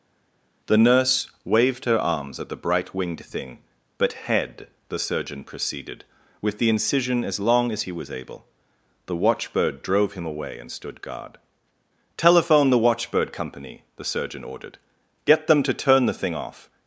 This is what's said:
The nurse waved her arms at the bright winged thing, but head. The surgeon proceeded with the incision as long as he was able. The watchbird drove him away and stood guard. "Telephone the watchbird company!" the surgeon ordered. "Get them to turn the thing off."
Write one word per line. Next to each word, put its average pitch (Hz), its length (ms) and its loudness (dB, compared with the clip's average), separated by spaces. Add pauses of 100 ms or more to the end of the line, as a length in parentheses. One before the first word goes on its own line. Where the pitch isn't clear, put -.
(680)
The 107 100 4
nurse 123 520 4 (140)
waved 120 420 2
her 117 140 2
arms 73 400 -2
at 76 80 -6
the 78 80 -8
bright 90 400 -2
winged 87 300 -4
thing, 67 340 -10 (380)
but - 160 0
head. 73 540 -4 (220)
The 85 100 -4
surgeon 73 440 -4
proceeded 67 640 -10 (340)
with 104 200 -2
the 113 100 4
incision 120 560 0
as 98 140 -4
long 120 320 2
as 107 120 -6
he 95 80 -8
was 78 200 -8
able. 64 340 -10 (600)
The 90 80 -2
watchbird 87 680 0
drove 98 320 0
him 90 100 -8
away 76 360 -6
and 62 120 -14
stood - 300 -12
guard. 58 380 -12 (760)
"Telephone 160 540 4
the 127 80 4
watchbird 110 560 0
company!" 67 520 -10 (100)
the - 100 -12
surgeon 69 380 -6
ordered. 64 340 -12 (480)
"Get 151 220 6
them 147 160 6
to 135 100 0
turn 131 320 4
the 107 80 2
thing 87 220 -2
off." 65 340 -10 (180)